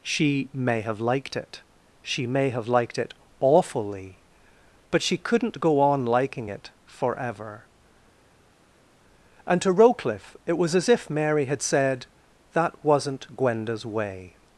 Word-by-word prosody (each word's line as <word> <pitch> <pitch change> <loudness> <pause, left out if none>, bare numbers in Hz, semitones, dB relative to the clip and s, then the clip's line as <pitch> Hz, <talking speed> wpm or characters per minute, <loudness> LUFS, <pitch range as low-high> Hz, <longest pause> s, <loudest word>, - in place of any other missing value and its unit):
She 145 -7 0
may 125 -4 -1
have 110 -1 -6
liked 125 +4 -2
it. - - -9 0.4
She - - -3
may 135 +3 +1
have 120 -3 -6
liked 120 -1 +1
it - - -4 0.3
awfully. 100 - +2 0.7
But - - +2
she 180 - +1
couldn't 235 +1 -1
go 155 -4 +4
on 140 -2 +4
liking 125 -1 0
it 100 -1 -12
forever." 105 -3 -6 1.8
And 180 0 +2
to 190 - +3
Rowcliffe 220 - +4
it 170 0 0
was 175 +1 +1
as 185 +5 +2
if 240 -2 +4
Mary 150 -1 +1
had 145 0 -4
said 135 -4 +1 0.5
that 165 +1 +1
wasn't 145 -3 +1
Gwenda's 115 -3 -2
way. 100 -5 -7
135 Hz, 135 wpm, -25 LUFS, 115-155 Hz, 1.8 s, go